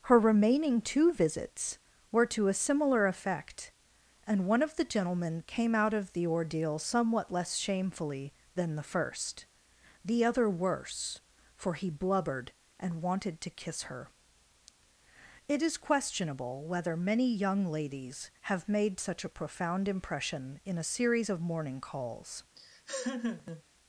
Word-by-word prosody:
Her 245 -2 +10
remaining 225 +4 +6
two 310 - +5
visits 165 - -1 0.3
were 235 +1 +7
to 220 -4 +1
a 195 - +3
similar 275 -2 +4
effect, 195 - -3 0.5
and 200 -4 +1
one 230 +7 +5
of 310 0 -2
the 335 - +2
gentlemen 175 - -1
came 230 -1 +1
out 215 0 +4
of 205 -4 -2
the 175 -1 0
ordeal 160 -2 -1
somewhat 230 +4 +1
less 180 0 -1
shamefully 160 -8 -2 0.2
than 175 -4 -1
the 150 - -5
first, - - -3 0.6
the 235 +1 +3
other 235 -1 +4
worse, 185 -1 -2 0.3
for 185 -3 -3
he 185 +1 -4
blubbered 170 -6 -1 0.3
and 170 -2 -5
wanted 185 -2 -2
to - - -6
kiss 160 0 -6
her. - - -11 1.4
It 290 0 +1
is 330 -2 +2
questionable 145 - -1
whether 175 0 -2
many 220 +8 +3
young 200 -2 +1
ladies 140 -4 -6
have 195 -1 -3
made 210 -2 +2
such 185 -3 -4
a - - -6
profound 175 +4 -3
impression 155 -7 -4
in 190 -3 -4
a - - -4
series 235 +4 +2
of 190 -5 -1
morning 160 -6 -4
calls. 130 -4 -8
190 Hz, 140 wpm, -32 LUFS, 165-225 Hz, 1.4 s, Her